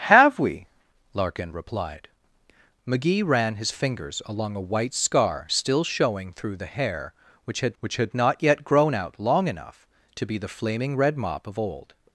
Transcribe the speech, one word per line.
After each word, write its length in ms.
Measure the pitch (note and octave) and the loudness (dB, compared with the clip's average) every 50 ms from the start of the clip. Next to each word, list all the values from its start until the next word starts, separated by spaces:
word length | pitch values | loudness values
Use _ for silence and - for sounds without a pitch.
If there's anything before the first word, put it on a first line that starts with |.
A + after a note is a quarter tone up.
| - | 6
"Have 340 | - G3 A#3+ C#4 D4 C4 - | 8 10 10 10 8 4 2
we!" 280 | D3 F#2+ C#2+ - - _ _ _ _ _ _ _ _ _ _ | -2 -2 -2 -6 -12 _ _ _ _ _ _ _ _ _ _
Larkin 400 | G2+ F#2+ F2 - - F2+ E2 D#2+ | -2 -2 -2 -2 -6 -8 -8 -8
replied. 560 | - D#2+ - A#2 G#2 F2 D#2 D2+ D2+ - - _ _ _ _ _ _ _ _ _ _ _ _ _ _ _ | -12 -10 -6 -6 -6 -6 -6 -10 -14 -18 -20 _ _ _ _ _ _ _ _ _ _ _ _ _ _ _
McGee 360 | B2 B2+ C3 C3 E3+ F#3+ G#3 G#3+ | -4 -4 0 2 0 0 2 2
ran 300 | E3 C#3 A#2+ A2+ A2 A2 | 2 2 2 2 0 -2
his 140 | G#2 A2 - | -4 -6 -6
fingers 520 | - - C#3+ C3+ B2 G2 D#2+ C#2+ - - - | -4 -2 -4 -4 -4 -6 -8 -10 -10 -10 -10
along 300 | - G#2+ G2+ A2 G#2+ G#2 | -6 -4 -4 -4 -4 -4
a 60 | G2+ | -6
white 320 | F#2 F2+ G#2+ G#2+ A2+ C3 - | -4 -2 -2 -2 -2 -2 -2
scar 520 | - - - - C#3+ A2+ F#2 D#2 C#2 C#2+ - | -2 -2 2 4 4 2 2 0 -6 -6 -4
still 340 | - - - - C3 D3+ E3+ | -4 -2 0 2 0 0 0
showing 480 | - - - D#3+ B2 G#2 F#2+ F#2+ F#2 | -2 0 0 0 0 0 -4 -8 -10
through 240 | E2+ - - G#2+ G2 | -12 -8 -8 -8 -6
the 100 | F2+ F#2+ | -6 -10
hair 480 | F2 - C#3 C#3 A2+ F2 D2+ - - _ _ _ - _ _ _ | -10 -6 -4 -4 -4 -4 -6 -10 -12 _ _ _ -20 _ _ _
which 160 | - A2+ - | -8 -4 -2
had 180 | B2+ A#2+ A2 _ | -2 -2 -2 _
which 160 | - G#2+ - | -8 -6 -2
had 200 | - A#2 G2+ - | -2 -2 -2 0
not 280 | B2 A#2+ B2+ C#3+ _ | 0 0 0 0 _
yet 220 | D#3 D3+ D3 - D3 | 2 2 2 2 2
grown 300 | - C#3+ C#3+ D3+ D#3 C3+ | 4 4 6 6 4 2
out 240 | G2+ F2+ D#2 - - | -2 -4 -6 -8 -4
long 300 | G2+ A2+ C#3 F3+ G3 D#3+ | 0 2 2 2 2 0
enough 380 | G2+ D#2 C2+ - - _ _ _ _ _ _ _ _ | -4 -6 -12 -16 -18 _ _ _ _ _ _ _ _
to 100 | - B2 | -8 -4
be 120 | G#2+ G#2+ G#2 | -4 -4 -6
the 100 | G2 G2 | -6 -8
flaming 480 | - - A2+ A2 A2 A2+ B2+ C#3 C#3+ | -8 -4 -4 -2 -2 -2 -2 -2 0
red 200 | C3 C3+ D3 D#3 | 2 2 2 2
mop 300 | C#3 G#2+ F2 D#2 D2 - | 0 -4 -4 -4 -6 -8
of 120 | G#2+ G2 A2+ | -8 -6 -4
old. 360 | A2 G2 D#2+ C#2 - _ _ _ _ _ | -4 -4 -6 -10 -14 _ _ _ _ _